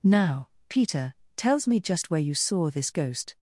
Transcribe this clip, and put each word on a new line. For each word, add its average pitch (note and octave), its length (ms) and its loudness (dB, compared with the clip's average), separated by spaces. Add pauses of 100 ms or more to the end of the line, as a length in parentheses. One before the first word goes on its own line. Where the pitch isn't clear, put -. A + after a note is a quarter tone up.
"Now, F#3 440 2 (220)
Peter, C#3+ 460 -2 (220)
tells C#4 280 0
me A#3 140 2
just - 300 -2
where D#3+ 100 2
you D3 140 0
saw E3 360 0
this C#3 200 -4
ghost." - 480 -6 (180)